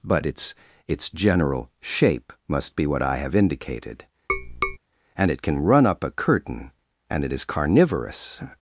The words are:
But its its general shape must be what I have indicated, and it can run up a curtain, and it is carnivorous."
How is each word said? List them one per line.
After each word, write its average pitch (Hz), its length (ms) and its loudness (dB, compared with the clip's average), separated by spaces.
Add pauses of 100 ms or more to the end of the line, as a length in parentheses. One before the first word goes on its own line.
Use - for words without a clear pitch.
But 82 220 0
its - 300 -6 (320)
its - 240 -4
general 82 580 2 (100)
shape - 540 0 (140)
must 69 280 -4
be 78 120 0
what 69 160 0
I 67 140 0
have 67 180 -6
indicated, 65 680 0 (1120)
and 95 140 2
it 67 140 -4
can 73 200 0
run 127 220 6
up 92 180 0
a 67 60 -4
curtain, 65 640 -2 (360)
and 76 160 -2
it 65 80 -4
is 67 120 -4
carnivorous." 78 1000 0 (320)